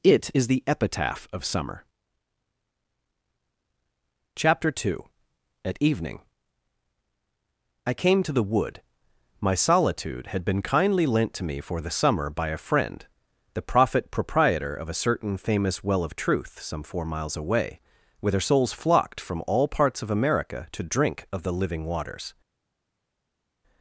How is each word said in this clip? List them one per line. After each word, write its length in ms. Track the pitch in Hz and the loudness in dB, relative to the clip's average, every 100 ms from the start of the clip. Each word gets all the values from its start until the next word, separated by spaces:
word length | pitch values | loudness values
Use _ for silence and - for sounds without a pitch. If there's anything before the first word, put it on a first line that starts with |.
"It 280 | 180 135 - | 8 6 4
is 140 | 139 | 0
the 180 | 117 131 - | 2 2 2
epitaph 600 | 147 101 - 67 - - | 0 0 0 -2 -4 -10
of 100 | 90 | -8
Summer." 440 | - 92 67 50 _ _ _ _ _ _ _ _ _ _ _ _ _ _ _ _ _ _ _ _ _ _ _ _ _ | -4 -4 -4 -10 _ _ _ _ _ _ _ _ _ _ _ _ _ _ _ _ _ _ _ _ _ _ _ _ _
CHAPTER 360 | - 160 160 160 | 0 2 2 0
two 380 | - 104 80 - _ _ _ _ _ | -2 -4 -4 -10 _ _ _ _ _
AT 140 | 95 - | -8 0
EVENING 400 | 151 117 80 50 _ _ _ _ _ _ _ _ _ _ _ _ _ _ _ _ - | 0 0 -6 -10 _ _ _ _ _ _ _ _ _ _ _ _ _ _ _ _ -6
I 80 | |
CAME 260 | 127 180 190 | 0 4 4
TO 100 | 175 | 4
THE 120 | 131 | 0
WOOD 400 | 101 107 64 - _ _ _ _ _ _ | 2 2 0 -6 _ _ _ _ _ _
My 140 | 101 | 0
solitude 720 | 95 - 180 127 82 - 64 - | 2 4 4 4 0 -6 -8 -6
had 180 | 92 | -4
been 160 | 87 95 | 0 -2
kindly 460 | - 143 196 190 156 | 2 2 4 2 4
lent 260 | 113 113 | 2 0
to 80 | - | -2
me 180 | 87 71 | -4 -4
for 200 | - 85 | -6 -6
the 80 | 78 | -4
Summer 400 | - 147 95 73 | 0 2 2 -2
by 200 | 78 80 | -2 -4
a 100 | 78 | -4
friend, 480 | - 147 64 50 - _ _ _ _ | 0 0 0 -8 -16 _ _ _ _
the 80 | - | -8
prophet 480 | - 123 127 131 - | 2 4 4 2 -2
proprietor 640 | - - 156 147 82 71 | -6 -2 2 2 2 -4
of 120 | 71 80 | -6 -6
a 120 | 85 | -2
certain 400 | 120 117 107 95 | -2 -2 -2 -4
famous 440 | - 107 98 - | 0 2 0 -2
Well 220 | 98 95 | 0 0
of 100 | 82 | -2
Truth 460 | - - 123 - - | -4 -2 -2 -2 -14
some 220 | - 78 | -10 -10
four 240 | 73 90 80 | -6 -6 -4
miles 280 | 78 78 | -4 -6
away, 460 | 80 76 113 78 - _ _ _ _ | -6 -2 -2 -2 -10 _ _ _ _
whither 200 | 104 98 | 0 0
souls 320 | - 139 123 | 4 4 2
flocked 460 | - 160 165 - - | -2 2 2 2 -12
from 240 | - 82 - | -8 -6 0
all 200 | 98 285 | 0 0
parts 360 | - 139 - | 2 0 0
of 80 | 104 | -2
America 560 | 104 135 113 - 60 - | 0 2 0 -2 -10 -10
to 100 | - | -8
drink 440 | 85 123 143 69 - | -4 0 0 -2 -10
of 120 | 95 | -6
the 100 | 90 | -4
living 320 | 90 92 82 | -2 -2 -4
waters. 500 | 78 85 73 - - _ _ _ _ _ _ _ _ _ _ _ _ _ _ _ | -4 -4 -6 -10 -16 _ _ _ _ _ _ _ _ _ _ _ _ _ _ _